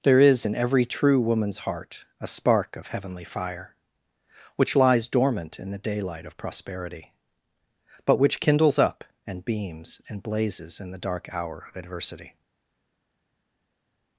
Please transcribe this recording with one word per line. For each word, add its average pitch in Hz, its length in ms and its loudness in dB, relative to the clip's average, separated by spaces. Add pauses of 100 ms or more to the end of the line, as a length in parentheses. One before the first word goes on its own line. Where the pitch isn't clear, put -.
There 131 160 6
is 135 280 6
in 107 100 0
every 123 300 2
true 139 340 2
woman's 110 400 0
heart - 460 -10 (160)
a 110 80 -6
spark - 480 2
of - 120 -12
heavenly 92 360 -8
fire, 90 500 -8 (800)
which - 220 0
lies 127 320 4
dormant 120 500 0
in 98 120 -8
the 101 140 -8
daylight 95 400 -6
of 85 140 -16
prosperity; 87 800 -10 (880)
but 120 140 6
which 139 200 2
kindles 151 380 4
up, 113 280 2 (220)
and 92 180 -8
beams, 92 600 -6
and 104 160 -10
blazes 107 580 -4
in 92 100 -10
the 92 80 -12
dark 90 340 -6
hour 85 340 -8
of - 100 -16
adversity. 87 600 -8 (1800)